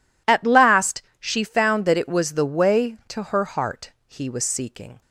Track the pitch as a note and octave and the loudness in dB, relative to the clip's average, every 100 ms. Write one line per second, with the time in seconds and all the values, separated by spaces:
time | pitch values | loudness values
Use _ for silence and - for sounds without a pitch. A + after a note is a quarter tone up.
0 | _ _ - A#3 A3+ B3+ B3 G3 F#3+ - | _ _ 0 2 4 6 6 4 0 -8
1 | _ _ - A3+ G#3+ A#3 A3 G#3+ F3+ E3+ | _ _ -6 -6 -2 0 0 0 2 0
2 | - F3 D3+ D3+ C#3+ D3+ F#3+ G#3+ A#3+ A3 | 2 -2 -2 -2 -2 2 2 2 0 -8
3 | _ - G3 G3+ G3 - A#2+ - - _ | _ -12 -4 -4 -2 -4 -6 -6 -18 _
4 | _ - C3 A#2+ - - B2 - A#2+ A#2 | _ -10 -8 -6 -6 -6 -8 -12 -20 -20
5 | _ | _